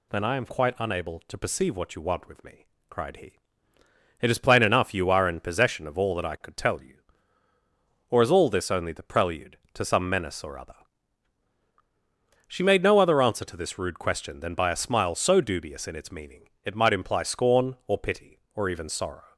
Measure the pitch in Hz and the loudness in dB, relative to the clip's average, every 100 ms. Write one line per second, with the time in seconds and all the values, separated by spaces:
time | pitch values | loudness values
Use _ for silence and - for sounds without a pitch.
0 | _ 104 107 135 113 - 123 - 113 92 | _ -4 -2 -4 -6 0 0 0 -4 -4
1 | 87 82 _ - 92 - 185 95 85 90 | -6 -12 _ -10 -8 -4 -4 -4 -8 -6
2 | 80 85 - 78 - - _ _ _ - | -4 -6 -8 -20 -20 -20 _ _ _ -10
3 | 71 67 71 _ _ _ _ _ _ _ | -10 -12 -20 _ _ _ _ _ _ _
4 | _ _ 117 117 - 123 107 120 - 98 | _ _ 0 2 6 6 6 4 2 0
5 | 90 95 92 82 - 87 123 - 78 80 | 2 4 2 -2 -6 0 0 0 -8 -2
6 | 98 85 82 76 - - 127 80 65 _ | -2 -2 -6 -8 -14 -4 -4 -4 -12 _
7 | _ _ _ _ _ _ _ _ _ _ | _ _ _ _ _ _ _ _ _ _
8 | _ 120 117 185 151 95 - 92 85 78 | _ 2 6 6 4 2 0 -2 -4 -10
9 | - 117 92 82 - _ _ - 101 95 | -2 0 0 -2 -12 _ _ -10 0 0
10 | 90 95 78 - 76 67 - - _ _ | 0 -2 -4 -10 -14 -14 -18 -20 _ _
11 | _ _ _ _ _ _ _ _ _ _ | _ _ _ _ _ _ _ _ _ _
12 | _ _ _ _ _ - 185 190 190 208 | _ _ _ _ _ -2 2 4 6 6
13 | 180 147 123 - - 85 82 - 90 80 | 6 4 4 0 -10 -10 -10 -6 -6 -2
14 | - 87 - 71 82 87 90 85 - 117 | -4 -4 -8 -10 -8 -2 -2 -2 -2 0
15 | 92 85 - 190 117 90 78 - - 82 | 0 -2 2 2 2 -4 -4 -12 -10 -12
16 | - 82 73 - _ _ 107 98 113 98 | -12 -14 -16 -20 _ _ -10 2 2 2
17 | - 95 82 - 123 123 131 127 - 101 | 0 -2 -2 0 4 4 2 -8 -4 -4
18 | - - - _ _ - 98 85 78 - | -2 -6 -10 _ _ -6 -4 -4 -8 -8
19 | 87 73 - | -8 -10 -20